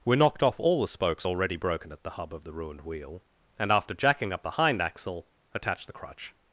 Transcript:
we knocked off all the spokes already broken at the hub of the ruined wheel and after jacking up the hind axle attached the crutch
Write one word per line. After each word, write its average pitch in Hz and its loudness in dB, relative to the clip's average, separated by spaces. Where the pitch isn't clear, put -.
we 120 4
knocked 151 4
off - 2
all 165 4
the 104 2
spokes - 0
already 90 0
broken 82 -4
at 76 -16
the 87 -10
hub 82 -10
of 78 -14
the 78 -14
ruined 78 -10
wheel 78 -12
and 104 0
after 104 2
jacking 127 2
up 87 -6
the 82 -6
hind 151 2
axle 85 -6
attached - -4
the - -18
crutch - -16